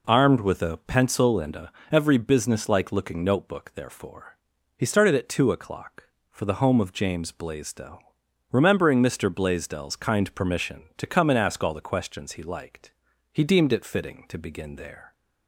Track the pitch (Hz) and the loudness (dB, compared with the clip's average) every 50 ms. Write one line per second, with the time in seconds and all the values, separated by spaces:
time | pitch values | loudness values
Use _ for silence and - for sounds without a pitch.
0 | _ - 113 123 139 139 139 117 101 98 90 - 90 82 80 - _ - - 127 | _ 4 4 6 6 6 4 4 4 0 0 0 -2 -4 -4 -8 _ -2 0 0
1 | 127 120 - - 127 123 113 87 76 76 76 82 76 - _ - - _ 151 156 | 2 2 2 2 2 2 2 0 -2 -6 -10 -12 -16 -18 _ -20 -6 _ 0 2
2 | 151 151 143 120 107 - 135 123 104 123 113 104 - - 107 95 92 - 98 98 | 4 4 2 2 4 2 2 2 4 0 -2 -2 0 0 0 0 0 0 -4 -4
3 | - - 80 85 87 95 101 90 - _ 73 71 _ - _ - 71 64 - - | -4 -4 -8 -4 0 0 0 0 -2 _ -14 -14 _ -14 _ -14 -14 -14 -16 -18
4 | - 65 - - - - _ _ _ _ _ _ _ _ _ _ 131 - - 208 | -18 -18 -18 -20 -20 -20 _ _ _ _ _ _ _ _ _ _ -6 2 4 4
5 | 214 202 147 127 - - - - 139 113 85 - - - 80 - - - _ - | 4 6 4 2 -2 -4 0 2 2 2 2 -2 -6 -14 -14 -14 -14 -18 _ -20
6 | _ _ _ _ _ _ _ - 104 101 98 - 135 131 127 120 101 90 _ - | _ _ _ _ _ _ _ -8 -4 -4 0 2 2 4 4 4 2 0 _ -4
7 | 104 92 90 85 82 - - _ 85 82 78 76 73 - - - - - 90 - | -2 -2 -2 -4 -6 -8 -10 _ -10 -8 -8 -8 -10 -12 -14 -14 -16 -16 -18 -20
8 | _ _ _ _ _ _ _ _ _ _ - 123 151 190 208 190 180 156 135 123 | _ _ _ _ _ _ _ _ _ _ 2 4 4 4 4 4 4 4 4 4
9 | 123 123 - - - 98 85 - 95 92 90 85 76 - - 76 71 73 - _ | 2 2 0 0 -2 -2 0 0 0 0 0 -2 -4 -8 -10 -12 -10 -12 -12 _
10 | - - 110 104 98 - _ - 98 90 87 85 - - - - - _ _ - | -4 -2 0 0 0 -2 _ -6 -4 -2 -2 -4 -4 -8 -12 -16 -20 _ _ -12
11 | - - - 185 165 151 131 117 104 92 - - 98 82 78 73 _ - - 92 | -12 -2 0 0 2 2 2 2 0 -2 -2 -2 -4 -4 -4 -6 _ -6 -6 -6
12 | - - - - 71 - - - 78 82 90 76 65 - - _ - _ _ _ | -6 -8 -14 -14 -14 -14 -14 -14 -10 -10 -10 -10 -12 -16 -20 _ -20 _ _ _
13 | _ _ _ _ _ _ _ - 156 147 196 180 160 135 120 101 - - - 95 | _ _ _ _ _ _ _ -2 2 4 4 4 4 4 2 -2 -2 -6 -8 -6
14 | 76 71 - - - _ - 85 80 82 73 82 78 73 71 67 76 71 - - | -6 -6 -14 -16 -16 _ -14 -12 -12 -12 -12 -10 -12 -12 -12 -14 -14 -16 -16 -20
15 | - - _ _ _ _ _ _ _ | -20 -20 _ _ _ _ _ _ _